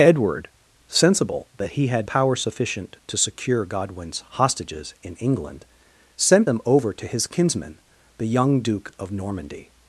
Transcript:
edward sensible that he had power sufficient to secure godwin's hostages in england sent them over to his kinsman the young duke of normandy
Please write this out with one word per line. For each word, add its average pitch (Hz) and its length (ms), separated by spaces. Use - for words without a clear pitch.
edward 143 480
sensible 139 600
that 98 140
he 139 160
had 113 220
power 135 280
sufficient - 640
to - 100
secure 117 480
godwin's 92 680
hostages 123 720
in 87 140
england 85 480
sent 208 320
them 123 220
over 120 260
to - 140
his 117 200
kinsman 80 540
the 117 80
young 127 340
duke 107 380
of 95 140
normandy 95 580